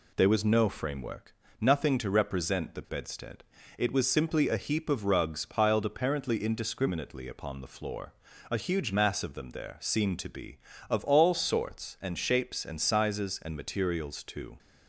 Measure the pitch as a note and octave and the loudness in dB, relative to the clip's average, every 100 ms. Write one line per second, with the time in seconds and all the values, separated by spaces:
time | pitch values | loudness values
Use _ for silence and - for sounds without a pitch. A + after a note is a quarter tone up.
0 | _ - G2 G#2+ G#2 A2+ A2 - D2+ C#2 | _ 4 4 6 4 4 4 0 -6 -4
1 | A1+ G1+ - _ _ _ A#2 C#3+ D3+ C3 | -8 -10 -14 _ _ _ 4 4 4 2
2 | G#2 G2+ G2+ F#2 E2+ F#2+ D#2+ - - D2+ | 4 4 4 0 0 -2 -2 -8 -6 -6
3 | C2+ - A1+ - - - - - B2 C3 | -6 -12 -12 -14 -20 -20 -20 -2 0 2
4 | B2 - D#3+ D#3+ B2 G#2 - D3+ D#3+ C3 | 2 2 2 2 2 0 0 -2 0 -2
5 | G2+ F#2 D#2+ D#2 - - G#2+ G#2+ G2+ - | 2 2 2 -4 -6 2 4 4 0 -2
6 | B2+ D3 C3 A2+ A2 A2+ A2 - C3+ E2+ | -2 -2 0 0 0 -2 -4 -2 -2 -2
7 | C#2+ C2+ B1+ - C#2+ C2+ C2 - C#2+ A1+ | -6 -8 -10 -8 -8 -8 -10 -8 -6 -6
8 | G1+ _ - - - A#2 - F#3+ D#3 G2 | -10 _ -20 -20 -4 -4 0 -2 0 2
9 | G#2 - E2+ C#2 C2 - G#1+ - - A2 | 2 2 -6 -6 -8 -8 -10 -8 -2 0
10 | G2+ F2+ C#2+ C#2 G#1+ - - - - A2 | 2 0 -6 -10 -12 -14 -20 -20 -4 -2
11 | - D3 F3 F3 - F#2+ A#1 - - - | 4 6 6 2 0 0 -2 -8 -14 -8
12 | F#2+ E2+ - B2 B2+ - - D#2+ - G#2+ | -6 -4 0 0 0 -8 -8 -4 0 2
13 | G#2+ G#2 G2 - - D2+ C#2+ G2 F#2 E2+ | 2 0 -4 -4 -6 -6 -4 0 0 0
14 | D2 - - - A#1+ A#1 _ _ | -4 -8 -10 -10 -10 -14 _ _